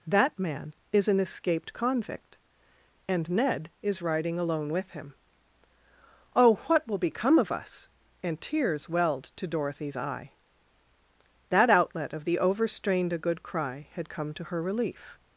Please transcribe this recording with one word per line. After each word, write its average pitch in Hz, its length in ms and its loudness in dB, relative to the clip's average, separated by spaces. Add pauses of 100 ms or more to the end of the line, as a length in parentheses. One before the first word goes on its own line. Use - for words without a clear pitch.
That 202 320 4
man 151 340 -4 (180)
is 202 160 4
an 196 120 4
escaped 180 540 -2
convict, - 640 -4 (680)
and 170 220 0
Ned 180 400 0 (120)
is 202 200 -2
riding 165 380 0
alone 160 300 -2
with 180 220 -4
him 143 220 -12 (1200)
Oh, 240 200 8 (120)
what 320 200 2
will 214 100 -2
become 208 400 2
of 240 140 4
us?" - 400 -8 (320)
and 165 180 -4
tears 220 480 -2
welled 160 360 0 (120)
to 185 120 -6
Dorothy's 147 480 -4
eye. 135 360 -6 (1160)
That 214 200 6
outlet 175 420 2
of 156 140 -8
the 170 120 2
overstrained 185 760 0
a 170 60 -2
good 170 240 -2
cry 143 500 -6
had 165 180 -8
come 151 240 -6
to 170 100 -10
her 170 180 -4
relief. 202 560 -4 (180)